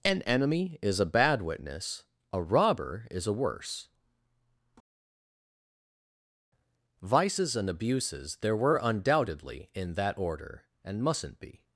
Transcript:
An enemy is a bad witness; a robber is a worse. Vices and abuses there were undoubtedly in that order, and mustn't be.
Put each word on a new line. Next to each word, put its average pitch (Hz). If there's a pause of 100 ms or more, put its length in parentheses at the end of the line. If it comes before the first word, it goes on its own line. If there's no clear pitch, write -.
An 190
enemy 147
is 101
a 101
bad 117
witness; 76 (280)
a 92
robber 110
is 90
a 107
worse. 107 (3250)
Vices 147
and 101
abuses 85
there 107
were 135
undoubtedly 104
in 90
that 98
order, 82 (180)
and 104
mustn't 139
be. - (100)